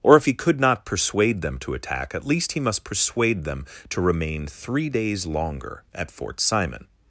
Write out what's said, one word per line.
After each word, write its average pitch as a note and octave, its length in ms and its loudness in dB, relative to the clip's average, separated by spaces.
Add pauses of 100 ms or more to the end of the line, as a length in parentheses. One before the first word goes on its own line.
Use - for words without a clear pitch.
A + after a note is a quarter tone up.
Or C#3 140 12
if C#3+ 80 4
he C3+ 80 4
could D3+ 260 0
not C3 260 2
persuade G#2 560 0
them C#2+ 180 -4
to C#2 140 -6
attack C2 420 -6
at E2+ 100 -8
least D#3+ 280 -2
he D#3+ 60 -4
must A#2+ 240 -2
persuade A2+ 600 0
them C#2+ 220 -6 (240)
to - 120 -2
remain D#2+ 460 0
three D3 420 -4
days G#2+ 360 -2
longer D#2 580 -4 (100)
at F2 180 -8
Fort - 280 -10
Simon. F#2 480 -2 (220)